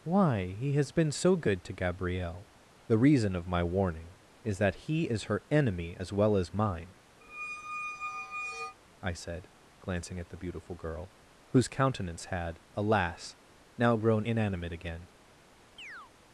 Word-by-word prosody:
"Why? 160 Hz, -, +4 dB
He 120 Hz, +10 st, -3 dB
has 145 Hz, -1 st, +2 dB
been 165 Hz, -3 st, +3 dB
so 180 Hz, +6 st, +5 dB
good 105 Hz, -, +1 dB
to 110 Hz, -, -10 dB
Gabrielle." 90 Hz, -1 st, -4 dB, 0.4 s
"The 115 Hz, -, +5 dB
reason 120 Hz, -6 st, +6 dB
of 90 Hz, -1 st, -4 dB
my 90 Hz, -1 st, +1 dB
warning 85 Hz, -1 st, -1 dB, 0.3 s
is 105 Hz, -5 st, -2 dB
that 100 Hz, -, +1 dB
he 160 Hz, +1 st, +1 dB
is 110 Hz, -6 st, -2 dB
her 105 Hz, +1 st, -2 dB
enemy 90 Hz, -, +2 dB
as 95 Hz, +1 st, -8 dB
well 105 Hz, +1 st, +4 dB
as 90 Hz, -1 st, 0 dB
mine," 95 Hz, -4 st, -1 dB, 2.1 s
I 90 Hz, -3 st, -2 dB
said, 85 Hz, +1 st, -10 dB, 0.3 s
glancing 90 Hz, -1 st, -6 dB
at 85 Hz, -, -11 dB
the -, -, -15 dB
beautiful 90 Hz, 0 st, -9 dB
girl, 80 Hz, -1 st, -10 dB, 0.4 s
whose 130 Hz, -3 st, +6 dB
countenance 100 Hz, -12 st, -1 dB
had, 85 Hz, -2 st, -5 dB
alas! 105 Hz, 0 st, +1 dB, 0.4 s
now 120 Hz, 0 st, +6 dB
grown 110 Hz, -1 st, +3 dB
inanimate 105 Hz, -7 st, -1 dB
again. 85 Hz, +1 st, -9 dB
95 Hz, 140 wpm, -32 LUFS, 90-115 Hz, 2.1 s, reason